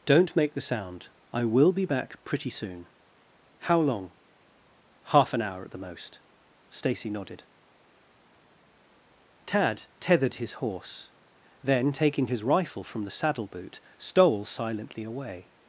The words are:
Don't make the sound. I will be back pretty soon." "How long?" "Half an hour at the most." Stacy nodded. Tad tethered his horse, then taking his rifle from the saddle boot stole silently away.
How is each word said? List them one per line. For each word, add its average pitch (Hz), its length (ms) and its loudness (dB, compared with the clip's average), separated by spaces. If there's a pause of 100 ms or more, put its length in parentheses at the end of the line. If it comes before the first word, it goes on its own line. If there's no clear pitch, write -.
Don't 165 300 6
make 151 180 2
the 135 80 -4
sound. 98 480 -6 (220)
I 120 140 0
will 127 260 6
be 185 140 0
back - 380 -6
pretty - 260 -4
soon." 90 380 -10 (720)
"How 170 200 2
long?" 110 340 0 (920)
"Half - 300 4
an 120 80 -2
hour 95 220 -6
at - 80 -14
the - 60 -14
most." 92 420 -14 (500)
Stacy - 400 -4
nodded. 98 340 -8 (2000)
Tad 147 380 0 (160)
tethered 135 360 4
his 117 180 -8
horse, - 580 -8 (520)
then 131 280 2
taking 143 360 2
his 113 160 -2
rifle 143 400 0
from 107 200 -6
the 101 80 -8
saddle 127 380 -4
boot - 320 -14 (180)
stole 120 480 4
silently 113 580 -6
away. 113 460 -10 (180)